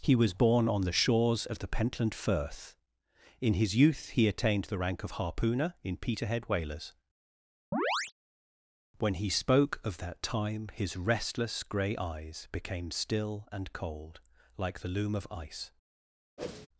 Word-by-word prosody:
He 135 - +7
was 115 -5 +4
born 115 +4 +5
on 105 -3 +2
the 90 -1 0
shores 115 +4 +4
of - - -6
the - - -6
Pentland 110 -1 -1
Firth. - - -2 0.6
In 115 -4 +3
his 105 -1 +2
youth 145 +3 +6
he 115 -3 +5
attained 105 -1 +2
the 100 -1 -4
rank 90 0 -2
of - - -6
harpooner 130 +10 0
in 95 0 -4
Peterhead 115 -1 -2
whalers. 80 -7 -3 2.0
When 105 -2 +1
he 100 +2 -3
spoke 140 +8 +4
of 105 -6 -3
that 90 -2 -9
time 110 -1 -2
his 95 -5 -4
restless 115 +3 0
grey 100 +2 -1
eyes 80 -3 -7
became 85 -3 -6
still 105 -1 -2
and 95 -6 -8
cold, 80 0 -9 0.4
like 90 -1 -4
the 90 - -6
loom 105 +2 -1
of 100 - -4
ice. 80 -2 -9
105 Hz, 145 wpm, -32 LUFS, 90-115 Hz, 2.0 s, He